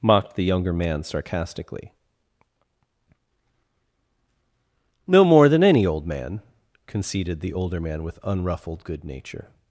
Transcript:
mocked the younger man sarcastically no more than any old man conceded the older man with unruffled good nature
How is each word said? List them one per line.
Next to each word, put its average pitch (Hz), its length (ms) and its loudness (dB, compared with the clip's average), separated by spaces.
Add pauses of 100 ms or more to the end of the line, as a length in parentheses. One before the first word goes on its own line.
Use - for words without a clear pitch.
mocked 107 340 2
the 95 80 -4
younger 90 300 0
man 82 300 -2
sarcastically - 880 -10 (3000)
no 185 180 6
more 156 240 8
than 160 160 4
any 151 220 6
old 78 220 -2
man 76 340 -8 (460)
conceded 92 520 -6
the 92 140 -8
older 90 260 -6
man 80 240 -6
with 80 200 -12
unruffled 90 600 -6
good 76 200 -10
nature - 480 -16 (180)